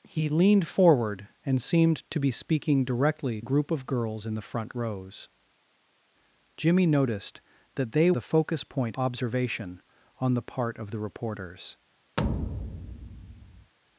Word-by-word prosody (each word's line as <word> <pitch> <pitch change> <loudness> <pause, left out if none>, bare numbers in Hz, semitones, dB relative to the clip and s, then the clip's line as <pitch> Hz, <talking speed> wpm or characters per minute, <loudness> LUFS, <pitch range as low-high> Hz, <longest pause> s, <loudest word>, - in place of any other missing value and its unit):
He 155 -3 -3
leaned 185 +4 +5
forward 120 - +4 0.2
and 130 -2 +1
seemed 165 +3 +3
to 160 - -1
be 140 -2 +2
speaking 145 +1 +1
directly 130 -2 0
group 140 +7 0
of 145 -6 -2
girls 110 -5 -3
in 110 -1 -4
the 110 - -5
front 115 +3 -6
rows. 105 -6 -6 1.3
Jimmy 180 +3 +4
noticed 135 - +1 0.3
that 130 -4 -2
they 160 +6 +5
the - - 0
focus 160 -2 +1
point 130 -4 -4
observation 125 -7 -2 0.4
on 130 -1 +1
the 120 - -1
part 120 -3 -4
of 105 -2 -9
the 110 - -5
reporters. 105 -4 -8
130 Hz, 130 wpm, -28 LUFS, 110-155 Hz, 1.3 s, leaned